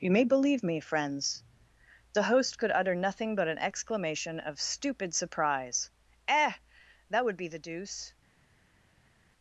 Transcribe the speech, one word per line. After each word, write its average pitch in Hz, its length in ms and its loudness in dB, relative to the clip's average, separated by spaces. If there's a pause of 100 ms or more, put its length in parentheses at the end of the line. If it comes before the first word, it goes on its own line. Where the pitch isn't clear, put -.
You 185 60 2
may 208 140 8
believe 269 400 4
me, 170 160 0
friends." 143 640 -2 (680)
The 208 100 4
host 247 340 2
could 214 140 0
utter 185 240 2
nothing 196 400 -2
but 185 120 0
an 160 120 -2
exclamation 165 800 -4
of 151 200 -8
stupid 220 540 -4
surprise 143 800 -2 (360)
"Eh! 285 260 4 (580)
that 226 120 2
would 208 140 -2
be 175 120 -8
the 160 100 -10
deuce!" 170 560 -10 (1300)